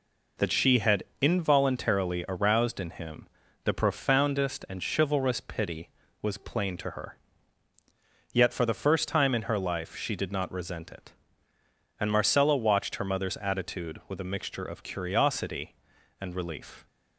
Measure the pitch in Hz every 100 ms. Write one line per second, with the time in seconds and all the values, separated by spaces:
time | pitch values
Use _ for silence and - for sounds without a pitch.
0 | _ _ _ - 98 - 131 123 107 101
1 | - _ 147 180 156 143 139 127 - 98
2 | 92 87 - 95 101 113 120 - 87 -
3 | 82 78 - _ _ _ - - 107 -
4 | - 135 143 139 139 - - 95 - -
5 | 151 147 131 123 - - 95 80 78 _
6 | _ _ 107 - - 113 98 90 90 -
7 | - - _ _ _ _ _ _ _ _
8 | _ _ _ 120 120 - 117 110 147 156
9 | - 156 139 120 107 107 90 85 82 -
10 | - 95 92 98 92 92 85 85 82 -
11 | - _ _ _ _ _ _ _ _ _
12 | 104 107 104 143 147 143 110 101 - -
13 | 98 95 95 - 98 95 90 95 85 76
14 | - 92 92 98 - - 90 87 - -
15 | 90 101 139 - 85 76 73 _ _ _
16 | _ _ 92 90 85 78 - - _ _
17 | _